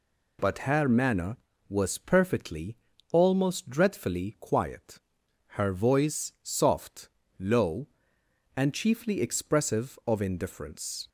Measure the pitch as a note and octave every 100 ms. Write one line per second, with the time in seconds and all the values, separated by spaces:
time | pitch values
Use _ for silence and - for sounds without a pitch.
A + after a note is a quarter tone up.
0 | _ _ _ - G2 - C3 D3 C#3+ A#2
1 | C3 G2+ E2+ B2 _ _ _ G2 F#2+ -
2 | - F#3 F#3 A2+ - D#2 F2 - _ _
3 | _ E3 F#3 F#3 F#3 F3+ - C3 G3 -
4 | G2+ F2+ F#2+ - - C3+ D#2 B1 - -
5 | _ _ _ _ _ - G2+ F#2 A#2 C3+
6 | D3+ - - _ - - D3 D#2 - -
7 | - _ _ - F#2+ A#2 A2+ F2 D3+ _
8 | _ _ _ _ _ - C#3 - A3 A3+
9 | - G3+ G#2+ - - D3+ - A2 C3 -
10 | - G#2+ G2 F2 F#2+ - D2+ - - -
11 | -